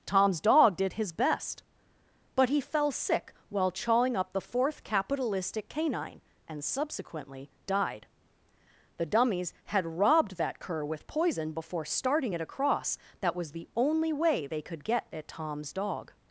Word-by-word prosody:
Tom's 195 Hz, -4 st, +4 dB
dog 220 Hz, -, +7 dB
did 190 Hz, 0 st, 0 dB
his 215 Hz, -5 st, -2 dB
best; 160 Hz, -, 0 dB, 0.7 s
but 260 Hz, -1 st, +5 dB
he 290 Hz, +2 st, +3 dB
fell 295 Hz, +1 st, 0 dB
sick -, -, -1 dB, 0.2 s
while 190 Hz, -3 st, +1 dB
chawing 235 Hz, +5 st, +2 dB
up 185 Hz, -, -2 dB
the 195 Hz, -, 0 dB
fourth 260 Hz, +8 st, -1 dB
capitalistic 210 Hz, -1 st, -1 dB
canine, 310 Hz, +1 st, -3 dB, 0.3 s
and 150 Hz, -2 st, -8 dB
subsequently 150 Hz, -, -4 dB, 0.2 s
died. 195 Hz, -, -1 dB, 0.9 s
The 170 Hz, -, -1 dB
dummies 185 Hz, -2 st, +2 dB
had 200 Hz, -4 st, +1 dB
robbed 195 Hz, -, +3 dB
that 165 Hz, -, -2 dB
cur 160 Hz, -4 st, -4 dB
with 150 Hz, +1 st, -5 dB
poison 305 Hz, -, 0 dB
before 160 Hz, +1 st, -5 dB
starting 255 Hz, -, +1 dB
it 170 Hz, -, -3 dB
across 275 Hz, -, 0 dB, 0.2 s
that 175 Hz, -3 st, 0 dB
was 170 Hz, -4 st, -5 dB
the 165 Hz, +1 st, -9 dB
only 315 Hz, +6 st, +2 dB
way 300 Hz, -, +2 dB
they 155 Hz, +2 st, -4 dB
could 160 Hz, -1 st, -10 dB
get 235 Hz, +2 st, 0 dB
at 155 Hz, -2 st, -9 dB
Tom's 150 Hz, -2 st, -7 dB
dog. 200 Hz, +2 st, -4 dB
195 Hz, 155 wpm, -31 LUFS, 165-255 Hz, 0.9 s, dog